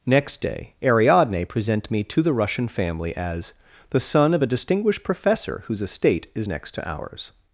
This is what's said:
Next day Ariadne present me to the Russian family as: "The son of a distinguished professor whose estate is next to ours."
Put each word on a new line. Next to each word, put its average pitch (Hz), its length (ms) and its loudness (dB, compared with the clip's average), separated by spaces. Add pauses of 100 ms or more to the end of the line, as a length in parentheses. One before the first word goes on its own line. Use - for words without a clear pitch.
Next 135 360 2
day - 400 -6
Ariadne 117 640 4
present 107 480 -2
me 107 120 0
to - 180 -2
the 160 120 2
Russian 113 340 0
family 85 500 -4
as: 85 360 -6 (360)
"The 135 100 0
son 151 340 4
of 143 100 2
a 131 40 4
distinguished 190 560 0
professor - 640 -2
whose 107 160 -4
estate 98 520 0
is 107 140 -4
next 87 280 -6
to - 160 -8
ours." - 420 -10 (220)